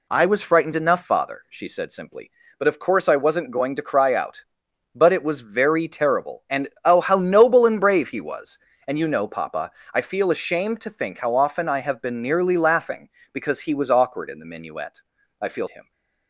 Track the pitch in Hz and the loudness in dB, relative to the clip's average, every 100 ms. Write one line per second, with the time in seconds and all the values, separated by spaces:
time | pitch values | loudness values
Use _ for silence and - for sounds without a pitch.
0 | _ 131 180 202 - 170 151 156 160 180 | _ 2 2 2 4 2 2 -2 0 0
1 | - 92 69 52 _ - 95 - 82 - | 2 -2 -2 -10 _ -14 -10 -8 -8 -10
2 | 80 65 - _ _ _ 143 - - 185 | -16 -18 -20 _ _ _ -2 0 0 0
3 | 175 147 147 151 127 123 131 139 - 143 | 2 2 2 -2 -4 -4 -4 -4 0 2
4 | 135 110 76 - _ _ _ _ _ 123 | 4 2 -4 -12 _ _ _ _ _ 4
5 | 165 185 143 143 113 104 139 160 160 - | 4 4 -2 -6 -6 0 2 2 -4 -2
6 | 147 107 - - _ 139 139 _ 165 180 | 0 0 -4 -18 _ -6 -6 _ 4 4
7 | 175 196 180 202 240 247 233 220 202 190 | 4 0 4 4 6 6 4 2 2 2
8 | 127 110 76 67 - - _ _ - 147 | -2 -8 -10 -12 -14 -20 _ _ -8 -4
9 | 160 120 104 - 73 80 82 _ - 123 | 0 0 -2 -4 -6 -6 -8 _ -6 -6
10 | - 190 190 156 - 175 208 226 220 - | -4 -2 0 0 -2 -4 -4 -6 -10 -8
11 | 107 - 123 120 143 - 165 139 135 127 | -10 -6 -2 0 0 -2 -4 -4 -4 -6
12 | 127 120 120 170 180 180 160 165 - - | -6 -6 -2 0 0 2 2 0 -2 -14
13 | 139 _ _ 135 156 131 - 143 131 127 | -14 _ _ -8 -6 -6 -4 -4 2 4
14 | 127 98 71 73 82 82 82 78 - - | 2 -2 -10 -12 -14 -14 -12 -12 -12 -14
15 | _ _ _ _ 101 - 92 101 _ _ | _ _ _ _ -8 -6 -8 -8 _ _
16 | _ _ | _ _